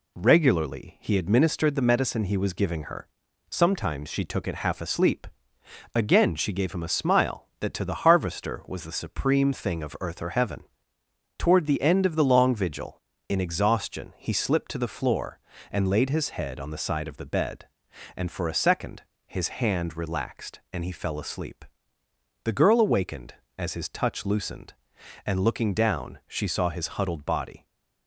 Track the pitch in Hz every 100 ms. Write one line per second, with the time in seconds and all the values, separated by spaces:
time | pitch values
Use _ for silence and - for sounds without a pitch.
0 | _ - 98 170 151 85 73 69 - _
1 | - 101 85 117 156 - 156 143 123 120
2 | 131 117 95 98 98 90 95 80 73 50
3 | - _ _ _ _ - 175 196 92 71
4 | 76 - 87 95 95 80 92 87 82 -
5 | 175 - - _ _ _ - - - 120
6 | 107 190 165 78 - 92 92 87 82 -
7 | 165 190 78 - _ _ 107 - 95 90
8 | 160 170 101 - - 60 - 90 82 -
9 | 87 - 135 139 139 135 104 82 76 -
10 | 90 82 90 123 117 73 - _ _ _
11 | _ _ _ - 170 185 151 139 147 190
12 | 185 156 139 127 127 113 92 78 52 -
13 | _ _ _ 98 90 85 104 113 - -
14 | - - - 104 - 160 - 127 123 -
15 | 131 92 55 - _ - - 101 95 101
16 | 131 156 - - 71 65 71 78 - 78
17 | 76 71 73 98 65 - - _ _ -
18 | - - 90 - 82 - 175 180 64 50
19 | _ _ _ 92 85 - 117 92 85 78
20 | 80 80 58 - - - _ 87 87 87
21 | 85 76 - - 78 - - _ _ _
22 | _ _ _ _ - 104 175 233 208 113
23 | 92 67 58 - _ - 85 85 78 -
24 | 120 - 98 104 - 57 50 _ _ _
25 | - - - 92 101 - 110 92 113 78
26 | 62 - _ - 98 - 90 80 - -
27 | 95 82 73 78 67 50 _ _ _ _